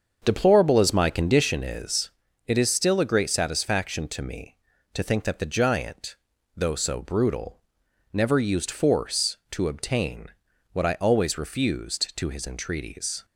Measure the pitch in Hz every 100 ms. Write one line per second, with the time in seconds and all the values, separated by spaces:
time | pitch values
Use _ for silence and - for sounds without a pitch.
0 | _ _ - 107 185 208 165 120 95 98
1 | 85 - 85 139 - 73 65 57 - -
2 | - _ _ _ - 117 120 - 180 190
3 | 135 110 82 - 82 78 - 98 90 -
4 | 76 - 65 - - _ _ _ _ -
5 | - 110 101 87 80 104 123 104 - -
6 | - - _ _ _ - 85 76 - 64
7 | - 95 123 64 - - _ _ _ _
8 | _ 98 117 143 107 92 - - 151 95
9 | - - - - _ - 87 73 - 123
10 | 80 60 - _ _ _ _ 92 85 -
11 | 101 117 85 - 76 - 131 64 57 -
12 | - - 80 67 65 64 - 80 57 -
13 | - - _